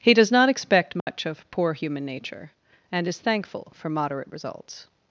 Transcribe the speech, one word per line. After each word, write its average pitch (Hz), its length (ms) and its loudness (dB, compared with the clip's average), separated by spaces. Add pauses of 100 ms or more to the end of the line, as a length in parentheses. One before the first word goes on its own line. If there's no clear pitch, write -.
He 240 140 6
does 214 160 6
not 254 180 6
expect - 460 0
much - 320 -8
of 156 240 -10
poor 170 220 0
human 143 320 -6
nature, 139 460 -12 (400)
and 175 160 -2
is 180 120 -6
thankful - 560 -4
for - 120 -12
moderate 147 440 -4
results. - 560 -14 (220)